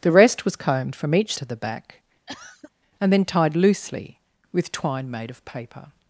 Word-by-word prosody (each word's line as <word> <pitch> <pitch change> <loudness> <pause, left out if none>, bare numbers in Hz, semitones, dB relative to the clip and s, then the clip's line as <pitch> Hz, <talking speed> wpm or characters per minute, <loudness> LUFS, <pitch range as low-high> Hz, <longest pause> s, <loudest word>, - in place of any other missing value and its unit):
The 170 - +2
rest 205 +7 +7
was 195 - -1
combed 130 -2 -3
from 155 0 -4
each 210 +5 +2
to 140 - -8
the 120 -3 -9
back, 110 +1 -10 1.0
and 195 -1 +3
then 195 -1 +5
tied 165 -3 +1
loosely 195 +2 0 0.3
with 175 -1 -2
twine 130 -1 -5
made 115 0 -9
of 125 - -20
paper. 120 -3 -15
155 Hz, 175 wpm, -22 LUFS, 125-190 Hz, 1.0 s, rest